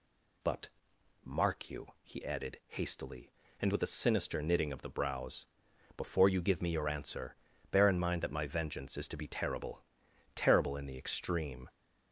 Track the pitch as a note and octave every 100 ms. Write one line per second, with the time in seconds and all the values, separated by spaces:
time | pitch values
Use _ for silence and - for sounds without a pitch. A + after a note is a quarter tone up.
0 | _ _ _ _ E2 - - _ _ _
1 | _ _ - D2 G2 - - B1 A1+ -
2 | - - D2 C#2+ C2 - _ - E2 -
3 | C#2 C2 - _ _ _ G#2 F#2+ - -
4 | B2 G#2+ - D#2 D2+ E2+ D2+ C#2 C#2 C#2+
5 | C#2+ C2 C2 - - _ _ _ - -
6 | - - G2 F#2 F2 F2 F2 D#2+ D2+ D2+
7 | C#2 - B1+ - _ _ - G2 G2+ F2+
8 | F2 F2 E2 D2+ D2+ E2 D#2+ D#2 C2+ D2
9 | - D2+ D2 - D#2+ C2 A#1+ - _ _
10 | _ _ _ - - G2+ C#2+ C#2 C#2 C2
11 | - - - E2+ D2+ B1+ C2 _ _ _
12 | _